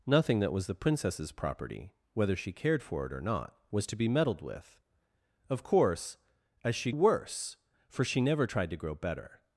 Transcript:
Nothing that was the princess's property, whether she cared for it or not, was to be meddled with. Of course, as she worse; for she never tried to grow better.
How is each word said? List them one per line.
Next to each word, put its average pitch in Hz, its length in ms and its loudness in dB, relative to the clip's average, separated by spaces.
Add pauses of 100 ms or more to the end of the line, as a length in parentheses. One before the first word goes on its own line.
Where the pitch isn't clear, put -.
Nothing 135 340 4
that 98 120 2
was 95 160 -2
the 98 80 -4
princess's 104 560 -2
property, 65 600 -6 (200)
whether 101 220 2
she - 160 -6
cared 151 300 0
for 71 240 -4
it 65 80 -8
or 65 80 -6
not, 92 360 -4 (120)
was 104 180 0
to - 80 -6
be 113 120 2
meddled 123 340 2
with. - 400 -12 (680)
Of 131 140 -4
course, 120 540 2 (460)
as 117 120 0
she - 160 -2
worse; - 680 0 (320)
for - 160 -2
she - 160 0
never 139 260 2
tried 95 260 -2
to 85 60 -4
grow 78 180 -6
better. - 480 -8 (160)